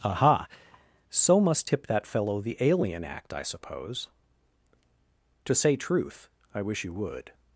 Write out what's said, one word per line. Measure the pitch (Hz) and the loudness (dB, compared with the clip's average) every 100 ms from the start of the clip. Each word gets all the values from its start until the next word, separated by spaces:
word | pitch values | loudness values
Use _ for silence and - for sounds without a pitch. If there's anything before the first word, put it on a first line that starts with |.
"Aha! | 104 92 143 139 - - - - _ _ _ | -2 4 4 4 -2 -18 -20 -20 _ _ _
so | - - 190 | 0 4 6
must | 190 156 | 6 2
tip | - 139 - | 0 -2 0
that | 107 - | -2 0
fellow | 117 104 101 | -2 0 -2
the | 107 - | -4 0
alien | 131 180 110 85 | 2 2 0 -4
act, | 80 73 _ | -8 -10 _
I | 71 | -10
suppose?" | 69 - - 71 78 - - _ _ _ _ _ _ _ _ _ _ _ _ _ | -10 -12 -12 -12 -10 -10 -14 _ _ _ _ _ _ _ _ _ _ _ _ _
"To | - | -2
say | - 151 139 | 2 2 0
truth, | - 175 139 - - _ _ | 0 -2 -2 -10 -20 _ _
I | 104 | -6
wish | 101 104 | -6 -6
you | 95 | -8
would." | 87 98 65 - _ _ | -6 -8 -8 -14 _ _